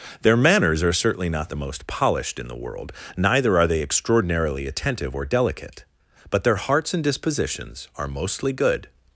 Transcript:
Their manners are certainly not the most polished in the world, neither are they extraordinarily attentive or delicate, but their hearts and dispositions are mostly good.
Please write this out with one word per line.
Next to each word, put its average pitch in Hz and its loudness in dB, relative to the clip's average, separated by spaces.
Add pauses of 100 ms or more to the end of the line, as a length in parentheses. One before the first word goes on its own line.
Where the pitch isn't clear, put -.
(200)
Their 113 8
manners 123 4
are 87 4
certainly 92 0
not 78 -4
the 73 -8
most 71 -8
polished 78 -2
in 60 -10
the 60 -10
world, 58 -10 (260)
neither 101 4
are 85 6
they 80 2
extraordinarily 82 0
attentive 71 -4
or 69 -4
delicate, - -2 (440)
but 101 0
their 113 4
hearts 143 -2
and 170 -2
dispositions 101 -4
are 71 -6
mostly 85 -4
good. 131 0 (280)